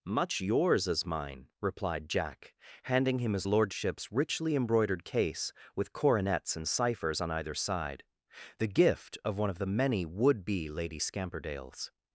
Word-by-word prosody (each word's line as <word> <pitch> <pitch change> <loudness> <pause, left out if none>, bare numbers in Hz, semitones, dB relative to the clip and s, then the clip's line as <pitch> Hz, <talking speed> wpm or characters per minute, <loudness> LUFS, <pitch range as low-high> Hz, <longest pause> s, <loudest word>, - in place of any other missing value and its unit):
'Much - - 0
yours - - +3
as - - +1
mine,' 70 -6 -6
replied 80 -2 -3
Jack, - - -3 0.3
handing 130 0 +2
him 115 -3 0
his 100 0 -2
lordship's 105 0 +1
richly 155 +5 +1
embroidered 115 -8 +2
case - - -1 0.2
with - - -3
coronets 95 -4 +2
and 80 0 -4
ciphers 120 -11 +1
on 85 -2 -2
either 80 -1 -3
side, 75 -7 -3 0.5
the 110 - +1
gift 100 - +3
of 105 -1 -2
one 105 -1 +1
of 90 -2 -5
the 100 - -2
many 110 -2 +1
would 105 - +3
be 95 -7 -2
Lady 80 0 -5
Scamperdales. 75 -7 -5
95 Hz, 155 wpm, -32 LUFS, 80-110 Hz, 0.5 s, yours